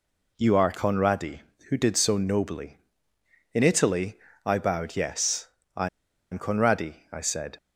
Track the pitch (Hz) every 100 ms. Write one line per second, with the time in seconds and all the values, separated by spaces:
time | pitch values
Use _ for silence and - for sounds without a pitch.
0 | _ _ _ _ 117 98 92 - 104 98
1 | 98 101 80 73 _ _ - 131 120 98
2 | - 101 95 101 95 78 71 _ _ _
3 | _ _ _ _ _ 117 143 175 117 90
4 | 95 - _ _ 101 101 101 85 82 98
5 | 78 - - - - _ _ - 92 _
6 | _ _ _ 92 - 104 117 107 80 -
7 | _ 80 - 82 76 - _